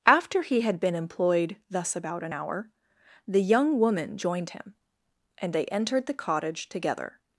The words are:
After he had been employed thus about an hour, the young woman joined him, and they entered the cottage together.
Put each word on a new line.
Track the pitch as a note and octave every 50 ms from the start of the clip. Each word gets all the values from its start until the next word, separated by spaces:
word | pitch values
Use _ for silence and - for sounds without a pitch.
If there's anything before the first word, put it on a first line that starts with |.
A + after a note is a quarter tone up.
| _
After | A3+ C#4 E4 - - - F#4+
he | D#4+ - C4+ A#3
had | A#3 A3 F#3+ E3
been | - F#3 F3
employed | E3 E3 E3+ - - F3+ F3 F3 E3+ E3+ E3 G3+ _ _ _
thus | F#3 F3+ F3 - -
about | F3 E3+ - F3 F3 E3
an | E3
hour, | D#3 C#3+ D3+ E3 - F#3 A3 - _ _ _ _ _ _ _ - - - _
the | - F#3+ G3 G3
young | F#3 A3 A#3+ C#4+ D4+ D4+ A#3+
woman | A3 A3+ G#3+ E3+ D3 - -
joined | - - F3 F3 F3+ F3 -
him, | - - - G3 _ _ _ _ _ _ _ _ _ _ _ _ _ -
and | - F3 E3
they | D#3+ C#3+
entered | - - G3+ A3 A3 C4 C4 B3+
the | - C#4+
cottage | - - - D#3+ D3+ D#3 D#3+ D#3+ - - _
together. | - F#3 E3+ D#3 A#2 - B1+ - - _ _ _ _